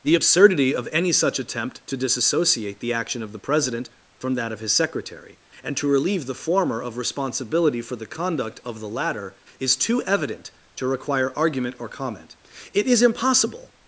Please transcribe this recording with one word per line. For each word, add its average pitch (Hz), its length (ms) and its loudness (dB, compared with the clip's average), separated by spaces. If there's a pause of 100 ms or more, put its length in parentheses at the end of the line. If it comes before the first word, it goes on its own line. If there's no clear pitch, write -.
The 151 120 6
absurdity 165 600 6
of 120 200 -2
any 175 180 2
such 143 300 2
attempt 123 460 -6
to 139 100 -4
disassociate 123 800 0
the 117 140 -2
action 117 280 -4
of 107 120 -8
the 107 60 -12
President 127 500 0 (280)
from 131 180 -2
that 117 180 -4
of 107 80 -10
his 110 120 -2
Secretary, - 680 -4 (220)
and 135 140 -6
to 143 140 -2
relieve 143 360 2
the 127 140 -6
former 156 420 0
of 120 160 -8
responsibility 127 840 0
for 117 160 -6
the 107 100 -10
conduct 147 580 -4
of 110 140 -8
the 107 100 -8
latter, 113 460 -6 (240)
is 131 160 0
too 240 280 0
evident 165 480 -2 (260)
to 127 100 -2
require 131 500 0
argument 135 420 0
or 117 100 -8
comment. 110 480 -10 (360)
It 208 140 2
is 240 160 6
impossible - 720 2 (140)